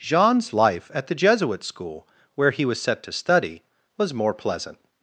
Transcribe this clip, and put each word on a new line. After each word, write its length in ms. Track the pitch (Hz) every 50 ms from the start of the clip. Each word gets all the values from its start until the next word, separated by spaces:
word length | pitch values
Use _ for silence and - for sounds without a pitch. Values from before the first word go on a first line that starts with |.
Jean's 500 | - - 151 170 202 226 247 247 220 -
life 380 | - 107 110 107 90 87 - - -
at 100 | 143 131
the 80 | - 175
Jesuit 500 | 139 175 202 233 220 175 120 98 90 -
school, 440 | - - - 90 85 78 78 _ _ _ _ _ _ _
where 160 | - 139 143
he 160 | - - 143
was 160 | 123 113 -
set 220 | - 123 113 - -
to 80 | -
study, 500 | - - - - 175 175 - 82 82 82 _ _ _ _ _ _ _
was 160 | - 214 180 139
more 200 | 113 107 107 104
pleasant. 460 | - - 107 90 82 - 80 76 _ _ _ _ _